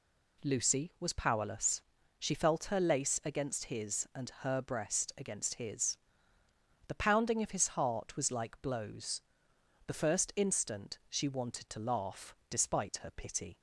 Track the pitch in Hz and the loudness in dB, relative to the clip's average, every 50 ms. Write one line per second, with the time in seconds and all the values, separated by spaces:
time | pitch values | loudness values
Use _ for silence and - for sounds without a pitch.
0 | _ _ _ _ _ _ _ _ - 143 139 123 - - - 131 151 175 _ _ | _ _ _ _ _ _ _ _ -2 0 0 2 4 4 2 2 0 -4 _ _
1 | 175 170 - - - 147 117 107 104 104 98 - - - - - _ _ _ _ | -4 -4 -4 2 2 2 4 4 2 -2 -4 -2 0 0 0 0 _ _ _ _
2 | _ _ _ _ - - 156 - - 160 160 160 - - 208 190 180 165 151 131 | _ _ _ _ -2 -2 0 4 6 4 4 4 0 0 2 2 4 4 4 4
3 | 143 - - - - 151 143 151 143 139 - - - - 127 113 107 104 - - | 4 0 -2 0 -2 -2 -2 -2 -2 -2 -2 -4 -4 -4 -4 -4 -2 -2 -2 -2
4 | - - _ 135 127 117 - - - 135 131 131 131 - 131 113 104 - - - | -4 -4 _ -8 -8 -8 -10 -4 -2 0 0 0 0 -2 -2 -4 -2 0 0 -2
5 | - - - - - - 107 101 - - - - 120 107 - - - - - _ | -2 -2 -6 -10 -8 -8 -6 -4 -4 -4 -4 -4 -6 -6 -2 0 0 0 0 _
6 | _ _ _ _ _ _ _ _ _ _ _ _ _ _ _ _ - - 180 - | _ _ _ _ _ _ _ _ _ _ _ _ _ _ _ _ -10 -10 -6 0
7 | - 214 208 220 233 226 226 226 214 - - 185 - - - 175 147 123 117 110 | 4 4 6 6 4 4 2 0 0 -2 2 0 0 2 4 2 2 2 2 0
8 | - - - - 135 - 127 117 117 113 - _ - 139 127 117 107 104 110 107 | -4 -6 -4 -2 0 0 0 0 -4 -4 -8 _ -4 -4 -4 -4 -4 -8 -10 -8
9 | - - - - _ _ _ _ _ _ _ _ _ _ _ _ - - 160 - | -6 -6 -6 -6 _ _ _ _ _ _ _ _ _ _ _ _ -8 -8 -4 2
10 | - 151 165 185 - - - 208 202 196 - - - - 113 101 98 - - - | 2 4 4 4 2 0 2 2 2 4 4 2 0 -2 -4 -8 -6 -10 -12 -14
11 | _ _ - - - 139 131 131 120 120 - - - _ - 120 107 123 123 107 | _ _ -2 0 0 0 0 0 -2 -2 -4 -8 -10 _ -8 -4 -2 0 0 0
12 | 98 95 - - - - - _ _ _ - - - - - 143 107 - - - | 0 -4 -6 -8 -16 -16 -18 _ _ _ 0 0 2 4 2 0 0 -2 -6 -8
13 | - - _ - - - - - - 92 - _ | -8 -10 _ -10 -10 -6 -6 -6 -6 -6 -12 _